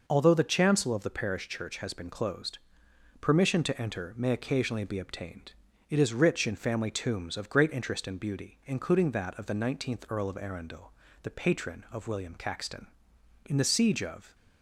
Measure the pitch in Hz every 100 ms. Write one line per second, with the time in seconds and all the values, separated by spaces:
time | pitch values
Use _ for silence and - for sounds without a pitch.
0 | _ 143 160 165 151 - 185 196 131 110
1 | - - 107 92 - - 87 - 98 -
2 | 87 - 107 85 - - _ _ _ _
3 | - - - 156 185 180 143 131 117 95
4 | 87 113 127 117 - 135 113 113 101 98
5 | 90 - 85 - - - _ _ _ 147
6 | 131 117 165 - 120 101 120 113 110 -
7 | 131 104 85 107 98 139 156 135 - 98
8 | - 95 107 95 98 _ - 131 - 180
9 | 170 113 90 - 104 104 117 143 - 117
10 | - 107 98 92 98 90 82 82 - _
11 | _ - - - 175 180 - 85 - 113
12 | 113 104 90 80 - 92 - - - _
13 | _ _ _ - - 139 131 - 233 156
14 | 90 85 - _ _ _